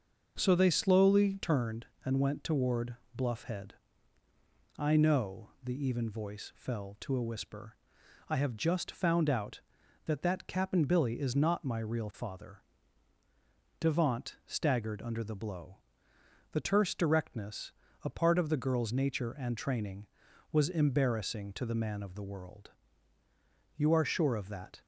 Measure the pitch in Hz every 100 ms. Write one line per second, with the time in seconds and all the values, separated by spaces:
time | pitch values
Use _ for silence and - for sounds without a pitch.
0 | _ _ _ - - 175 185 - - 185
1 | 196 202 202 196 - 143 117 113 - _
2 | - 135 139 151 - 147 127 120 120 120
3 | _ 117 123 117 - 104 101 - _ _
4 | _ _ _ _ _ _ _ - 147 156
5 | 156 143 101 98 101 _ 123 131 135 120
6 | 117 107 104 107 - _ - 113 98 101
7 | - 131 117 110 - 104 107 _ _ _
8 | - - - 143 139 110 160 180 - -
9 | 170 170 147 120 104 - _ _ _ _
10 | - 147 170 185 - 185 190 185 139 175
11 | 123 117 135 127 156 175 139 113 110 117
12 | 107 - 110 92 90 98 _ _ _ _
13 | _ _ _ _ _ _ _ _ 160 151
14 | 147 120 - - - - 156 123 110 104
15 | 123 113 107 104 107 92 80 92 _ _
16 | _ _ _ _ _ 156 - 202 202 -
17 | 160 156 - 113 101 - - _ _ _
18 | 143 - 170 170 156 147 131 127 113 123
19 | 135 - 120 143 123 117 - 123 104 95
20 | 107 _ _ - _ 156 147 175 147 127
21 | 131 113 - 107 101 - 117 117 110 104
22 | 98 95 98 98 90 101 - _ _ _
23 | _ _ _ _ _ _ _ - 147 160
24 | 151 - 151 113 98 98 95 -